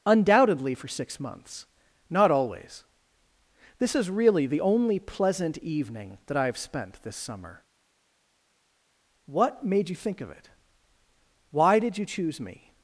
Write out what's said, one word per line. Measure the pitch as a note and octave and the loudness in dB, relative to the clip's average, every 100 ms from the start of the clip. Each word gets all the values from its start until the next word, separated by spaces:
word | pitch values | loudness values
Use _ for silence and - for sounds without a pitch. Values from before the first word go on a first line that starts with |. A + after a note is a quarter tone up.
"Undoubtedly | - A3 G3+ G#3+ B3 D3+ C3+ | 6 4 8 6 6 2 -2
for | B2+ C3 | -6 -8
six | - B2+ - | -10 -10 -10
months; | C3+ - - - - _ _ _ _ | -12 -14 -18 -20 -20 _ _ _ _
not | F3 G3+ | 4 4
always. | C#3 B2 F#2 - - _ _ _ _ _ _ _ _ - _ | 4 0 -6 -14 -20 _ _ _ _ _ _ _ _ -20 _
This | B3 | -2
is | D4 F#3 | 0 -2
really | G3 A#3 F#3 C3 | 4 4 4 0
the | D3 | 0
only | F#3+ A3+ A#3 G3 | 2 2 0 -2
pleasant | - - F#3+ F#3+ E3 - | -6 -2 -2 0 -6 -6
evening | E3 D3+ A#2 A2+ G2 G2 - | -6 -6 -6 -10 -14 -18 -8
that | C#3+ | -4
I | |
have | C3 - | -2 -4
spent | - D3 F#2+ - | -10 -10 -12 -14
this | A2 | -14
summer." | - - G#2 F2 E2+ _ _ _ _ _ _ _ _ _ _ _ _ _ _ _ _ | -12 -12 -14 -16 -20 _ _ _ _ _ _ _ _ _ _ _ _ _ _ _ _
"What | - C#3+ B3+ - | -8 0 0 0
made | A#3 G3 F3 | 0 0 0
you | |
think | F3+ G#3+ F#3+ | -6 -8 -8
of | - | -12
it? | - - _ _ _ _ _ _ _ _ _ _ | -16 -20 _ _ _ _ _ _ _ _ _ _
Why | D3 E3+ G#3+ | 2 4 4
did | A#3 G3 | 2 -4
you | |
choose | G3 - E3 C#3 | -6 -4 -4 -4
me?" | G2+ E2+ _ _ | -12 -14 _ _